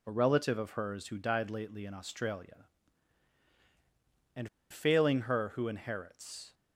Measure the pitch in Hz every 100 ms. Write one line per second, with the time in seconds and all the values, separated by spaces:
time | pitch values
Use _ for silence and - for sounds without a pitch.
0 | - 107 123 143 139 113 107 - 104 101
1 | - 104 110 117 104 110 107 107 101 95
2 | - - 113 98 - - - _ _ _
3 | _ _ _ _ _ _ _ _ _ _
4 | _ _ _ 123 117 _ _ - 151 160
5 | 151 135 117 123 104 - 117 104 - 104
6 | 87 - - - - _ _